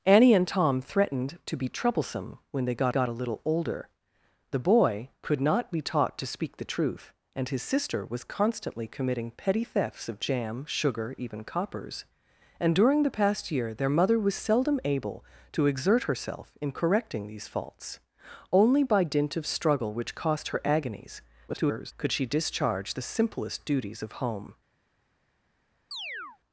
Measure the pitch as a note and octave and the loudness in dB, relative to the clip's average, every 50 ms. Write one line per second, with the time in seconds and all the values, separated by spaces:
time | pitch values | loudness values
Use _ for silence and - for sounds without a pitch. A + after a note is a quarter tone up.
0 | _ F#3+ G3 G#3+ B3 B3+ A3+ F3+ F#3 - - F#3+ E3+ D3 B2+ C3 B2+ - - G3 | _ 8 8 10 10 10 8 6 6 2 2 2 4 4 2 2 -2 0 2 2
1 | G3+ - C#3+ B2+ B2+ C#3 E3+ - _ - - B2+ C3 B2 - - - A#3+ A#3 - | 2 2 0 -4 -4 -4 -6 -12 _ -8 -4 -4 -4 -6 -4 -2 -2 0 0 0
2 | C3 - - G#2 F#2 G2 - - _ _ - C3+ B2+ B2 A#2+ A#2 C3+ B2 B2 C#3 | -4 -2 -6 -8 -8 -8 -12 -16 _ _ -4 -2 -2 -2 0 0 0 2 2 2
3 | B2+ A#2+ A#2 A#2 B2 A#2+ A2 - _ D#3+ D#3+ E3+ D#3+ C3 - - - _ _ _ | 0 0 -2 -4 -4 -4 -4 -2 _ 0 0 0 0 -2 -4 -6 -8 _ _ _
4 | _ _ _ _ _ _ _ _ _ _ - C3 A#2+ F3 G#3+ A#3+ F3+ B2 G#2 G#2 | _ _ _ _ _ _ _ _ _ _ -4 0 4 4 6 6 6 4 2 -2
5 | B2+ - _ _ - - D3+ B2+ C3+ D3+ F3 A#3 - _ F3 D#3+ C#3+ - - D#3 | -8 -12 _ _ -2 -2 0 2 4 2 2 2 0 _ -4 -4 -4 0 2 2
6 | C3+ - - - C3+ - - - E3+ - - - G#2+ - - - E3 A#2+ - - | 2 2 0 -6 -8 -8 -4 -6 -6 -6 -6 -10 -10 -6 -2 -2 -2 -2 -2 -6
7 | - - _ _ _ _ _ - B2+ - C#3 B2 - - C4 C#4 - - - G#2+ | -14 -20 _ _ _ _ _ -6 -4 -2 -4 -6 -2 -2 -2 -2 -2 -2 -4 -4
8 | G2 - A#2+ A#2+ - - - - G3+ A3+ A3+ - - - - A#2 A2+ A2 - - | -4 -4 -6 -8 -8 -10 -2 0 0 0 0 -2 -8 -8 -6 -6 -8 -8 -4 -2
9 | C3+ B2+ B2+ A#2+ A2+ A#2 - - - G3 F#3+ A3+ A#3 - _ G#3+ C#3 A2 - - | -2 -2 0 -2 -4 -8 -10 -4 -2 0 0 0 -2 0 _ 0 0 0 -4 -8
10 | - - G#2+ - - - C3+ B2+ A#2 A2 A2+ B2 D3 - - - - C#3+ A2 A2+ | -8 -8 -8 -6 -2 -2 -2 -2 -2 -4 -4 -6 -6 -6 -6 0 0 0 0 0
11 | A2 A#2 C3+ - B2+ A2+ - G#2+ A2 - - E3+ G3 - - G#2+ - - - - | -6 -6 -6 -8 -8 -8 -8 -10 -10 -6 -4 -4 -4 -4 -6 -10 -8 -10 -12 -14
12 | - _ _ _ _ _ _ _ _ _ _ _ E3+ E3 E3 E3+ G#3+ C4 C#4+ D4+ | -16 _ _ _ _ _ _ _ _ _ _ _ 2 2 6 6 6 6 6 4
13 | D4 C#4+ - - G#3 G3+ G#3 - - - D#3+ B2+ A#2 A2+ A2 - C3+ C3+ C#3+ D#3+ | 2 2 2 2 2 2 0 -2 -6 -4 -2 -2 -2 -2 -2 0 0 2 4 4
14 | F3+ G3 A#3 A3+ G3+ G3+ F#3+ - - - G#3+ A#3+ C4 D4+ D4 C4 - D3 C#3+ C#3 | 4 4 4 2 2 0 0 0 0 2 2 2 4 2 0 0 0 0 -2 0
15 | B2 G#2 - - _ _ - - - _ - - C#3+ C#3+ C#3 C3 C3+ F#3 A3 B3 | -2 -4 -8 -8 _ _ -20 -20 -20 _ -2 2 2 2 2 0 2 2 2 2
16 | - - C3 - - - - - - _ _ _ D3 C#3+ - - - E3 F#3+ A3 | 2 0 -4 -2 -4 -8 -8 -8 -12 _ _ _ -6 -6 -2 -2 0 2 2 0
17 | - _ - A2 G2+ G#2 G#2+ G#2 - - - A2 D2 C2 _ _ - - - - | 0 _ -6 -6 -6 -8 -10 -12 -14 -6 -6 -6 -6 -6 _ _ -14 -14 -14 -16
18 | _ _ _ _ - - - - - _ - F#3+ G#3+ A#3+ C4 D4 C#4+ C4 G#3+ G3 | _ _ _ _ -20 -20 -20 -20 -6 _ 4 6 6 6 6 4 4 4 4 2
19 | F3+ D3 - D3 D3 D3 - E3+ D3+ - - - - D#3 D3 C3 A#2+ G#2+ G#2+ A#2 | 2 2 2 0 0 0 -2 -6 -6 -4 -8 0 2 2 2 2 0 -4 -4 -4
20 | A#2 - - - - D#3+ D#3 D3 - - - - - D3 D3 D#3 C#3+ B2 A#2+ - | -6 -6 -8 -4 -2 -2 -2 -2 -4 -6 -6 -4 0 0 0 0 0 -4 -8 -8
21 | - - - - _ _ _ _ - - - - D#3+ D3 A2+ A2+ - - - - | -12 -16 -18 -20 _ _ _ _ -10 -10 -4 0 0 0 0 -2 -8 -14 -10 -6
22 | - C3 - - C3+ A#2 - D#3 D#3+ - - - D3+ A#2+ G2+ F#2 G2 - - C3 | -4 -4 -2 -2 -2 -2 -2 -2 -2 -4 -4 -2 0 0 0 -2 -4 -6 -8 -8
23 | - - - - A3+ A3+ - - G#2+ G2+ - - _ - C#3+ C3+ A2+ G2+ G#2+ - | -8 -6 0 0 0 0 0 -6 -8 -6 -8 -8 _ -2 -2 -2 -2 -6 -8 -10
24 | A2+ G#2+ - - C3+ A#2+ A2 G2+ G#2 - - _ _ _ _ _ _ _ _ _ | -10 -10 -6 -4 -4 -4 -4 -4 -8 -12 -18 _ _ _ _ _ _ _ _ _
25 | _ _ _ _ _ _ _ _ _ _ _ _ _ _ _ _ _ _ - - | _ _ _ _ _ _ _ _ _ _ _ _ _ _ _ _ _ _ -12 -10
26 | - - - C6+ C6+ C6+ A5+ _ _ _ | -8 -8 -8 -10 -12 -14 -16 _ _ _